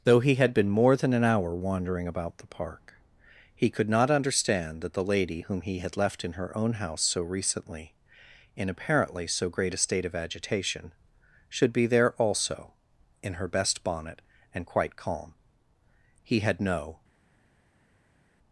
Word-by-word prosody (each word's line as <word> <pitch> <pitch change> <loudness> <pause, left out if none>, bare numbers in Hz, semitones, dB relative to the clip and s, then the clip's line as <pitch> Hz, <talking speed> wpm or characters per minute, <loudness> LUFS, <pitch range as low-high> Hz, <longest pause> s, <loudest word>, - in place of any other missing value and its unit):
Though 120 -1 +8
he 140 +2 +4
had 125 -2 +4
been 105 -3 +4
more 120 +6 +6
than 135 -3 +1
an 120 -1 +3
hour 105 -7 +3
wandering 90 -1 -3
about 85 0 -7
the - - -18
park - - -9 0.7
he - - +2
could 110 -1 -1
not 115 +4 +5
understand 115 - +2
that 90 - -7
the 95 - -1
lady 90 -4 0
whom 90 0 -6
he 95 -1 -5
had 95 +1 -7
left 100 -1 -1
in 85 -2 -6
her 95 +3 -8
own 115 +2 0
house 95 -8 -5
so 90 - +3
recently, 85 -3 -3 0.6
in 95 - -4
apparently 90 -1 0
so 90 - 0
great 90 +1 -2
a 95 - 0
state 90 0 +2
of 90 - -6
agitation, 85 -2 -4 0.6
should 130 -4 +2
be 120 0 +3
there 120 0 +5
also, 110 -5 0 0.5
in - - -7
her - - -5
best - - +1
bonnet 80 0 -6 0.3
and - - -7
quite - - -1
calm. - - -7 0.9
He 115 - +1
had 105 0 0
no 80 -5 -3
95 Hz, 165 wpm, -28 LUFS, 90-115 Hz, 0.9 s, Though